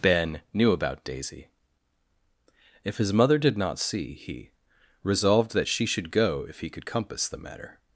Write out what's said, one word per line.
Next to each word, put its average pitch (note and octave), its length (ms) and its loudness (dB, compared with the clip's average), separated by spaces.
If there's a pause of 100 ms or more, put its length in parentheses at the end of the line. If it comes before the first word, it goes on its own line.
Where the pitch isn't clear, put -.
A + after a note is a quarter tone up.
Ben" E2+ 400 2 (120)
knew A2 180 4
about D2 320 -2
Daisy" - 440 -10 (1400)
if G2+ 140 -6
his G2 160 0
mother B2+ 240 6
did C#3+ 200 2
not; F2 200 -2
see D2 360 -6
he - 380 -14 (520)
resolved G2+ 500 4
that F#2+ 140 0
she - 180 0
should - 260 -6
go E2+ 380 0
if - 120 -14
he D#2+ 80 -6
could - 160 -14
compass - 420 -4
the - 100 -8
matter. - 440 -16 (140)